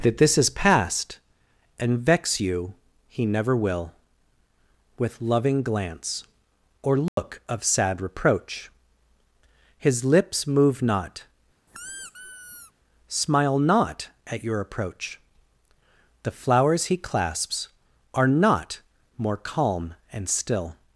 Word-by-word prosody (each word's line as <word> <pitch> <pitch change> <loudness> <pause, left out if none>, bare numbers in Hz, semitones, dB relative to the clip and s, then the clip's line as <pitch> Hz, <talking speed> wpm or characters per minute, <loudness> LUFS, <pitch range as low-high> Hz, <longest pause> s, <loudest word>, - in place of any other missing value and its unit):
That 115 -1 +2
this 155 0 +7
is 145 -7 +6
past, - - +2 0.6
and 120 0 0
vex 165 0 +3
you 90 -1 -3 0.3
he 120 - -4
never 110 +5 +1
will, 90 -7 -2 1.1
With 120 -2 -4
loving 120 +4 +1
glance, 95 - -4 0.6
or 135 -1 +2
look 160 +6 -4
of - - -5
sad 95 -1 +3
reproach; 95 -1 -2 1.1
His 130 -4 +1
lips 170 +7 +3
move 140 -2 +3
not, 110 -6 -2 1.8
smile 145 -3 +2
not 180 +11 +2 0.2
at 115 -2 -7
your 110 -2 -3
approach; 100 - -7 1.0
The - - -4
flowers 145 +7 +3
he 185 - 0
clasps 85 - -3 0.5
are 130 0 +4
not 185 +11 +2 0.4
more 105 -2 -3
calm 95 - -3 0.2
and 100 -5 -8
still. 95 -10 -1
120 Hz, 105 wpm, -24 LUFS, 100-140 Hz, 1.8 s, this